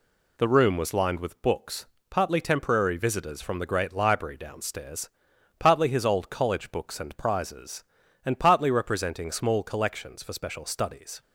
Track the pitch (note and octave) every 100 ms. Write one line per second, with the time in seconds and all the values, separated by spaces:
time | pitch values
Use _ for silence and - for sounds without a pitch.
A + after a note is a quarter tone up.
0 | _ _ _ - A#2 C3+ A#2 F2 D#2+ G2+
1 | F#2 F2 F2 _ B2+ G#2 - - - _
2 | _ - F#3 E3 - D3 - A2+ F#2+ E2+
3 | A#2 G2+ D#2 D2+ - F#2 F2 F#2 F#2+ F2+
4 | G#2+ G#2 D2+ C2+ D2 C#2 - - C#2 -
5 | - _ _ _ _ _ D#3+ D#3 D#3 C3
6 | A2 G2 - - B2 F#2 - F2 - -
7 | D2+ - A#2 G2 E2+ C#2+ B1+ - _ _
8 | _ _ - F#3 F3 F#3 C#3+ B2 - G2+
9 | F2+ E2 E2 - A#2 A2 - G#2+ G#2+ -
10 | F#2 F2+ - - F2 - D#2 - G2 C2
11 | - - _